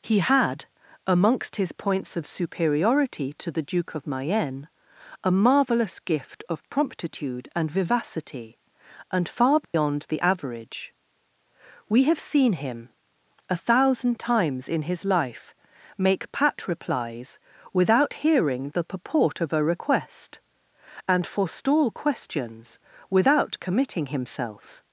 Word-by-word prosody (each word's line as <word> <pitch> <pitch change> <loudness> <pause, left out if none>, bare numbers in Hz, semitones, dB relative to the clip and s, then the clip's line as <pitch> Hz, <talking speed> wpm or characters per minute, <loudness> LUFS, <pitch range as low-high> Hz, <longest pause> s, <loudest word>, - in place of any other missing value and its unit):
He 215 -2 +3
had, 265 +8 +3 0.4
amongst 200 +8 +3
his 195 -3 -1
points 190 -3 -2
of 165 - -3
superiority 165 - 0
to 170 +3 -7
the 160 - -2
Duke 175 +3 -3
of 155 -2 -7
Mayenne, 140 0 -2 0.6
a 185 - +3
marvellous 235 +2 +3
gift 155 -6 -4
of 165 -2 -6
promptitude 155 - -4
and 165 -2 0
vivacity, 160 - -3 0.5
and 180 -2 0
far 260 +6 +4
beyond 150 - -1
the 155 - -2
average. 140 -11 -2 0.9
We 235 +5 +5
have 315 +3 +3
seen 265 -7 +3
him, 130 -6 -7 0.6
a 185 - 0
thousand 245 +4 +3
times 165 - 0
in 165 -2 -1
his 180 +4 -4
life, 155 - -1 0.4
make 190 0 +1
pat 295 +1 +1
replies 125 -7 -4 0.4
without 220 +10 +4
hearing 145 - +1
the 175 +2 -1
purport 190 - -1
of 165 -4 -2
a 155 -1 +3
request, 175 - -2 0.7
and 180 -1 +3
forestall 265 - +1
questions 120 - -5 0.3
without 265 +10 +4
committing 185 - -1
himself. 125 -5 -7
180 Hz, 120 wpm, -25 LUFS, 145-235 Hz, 0.9 s, We